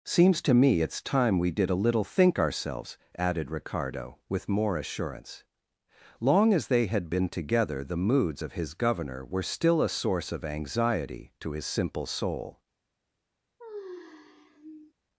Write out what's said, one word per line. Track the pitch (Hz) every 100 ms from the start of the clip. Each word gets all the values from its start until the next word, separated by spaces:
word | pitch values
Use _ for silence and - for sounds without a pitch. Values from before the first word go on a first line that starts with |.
"Seems | - - 180 170
to | -
me | 123 135 87
it's | 80 -
time | - 139 120 92
we | 90
did | 92 90
a |
little | 92 113 117
think | 98 - 185 170
ourselves," | 78 - 80 60 57 - _ -
added | 90 82 69
Ricardo, | 78 - 87 67 65 62 - _
with | 98 -
more | 101 107
assurance. | 82 71 - 82 58 55 - _ _ _ _ _ _ - _
Long | 120 175 220
as | 185 -
they | 120 104
had | 104 85
been | 90 92
together | - 73 117 92 69
the | 69 85
moods | 98 139 90 73
of | 76
his | - 76
governor | - 120 98 73 65 65
were | 90
still | 92 - 165 165
a | 110
source | - 117 92 -
of | 78 76
anxiety | 76 71 113 117 98 69 58 57 _
to | 82
his | 76 -
simple | - 90 76 69
soul. | - 98 76 50 - _ _ _ _ _ _ _ _ _ _ 466 415 381 359 320 311 302 302 302 302 311 311 302 _ _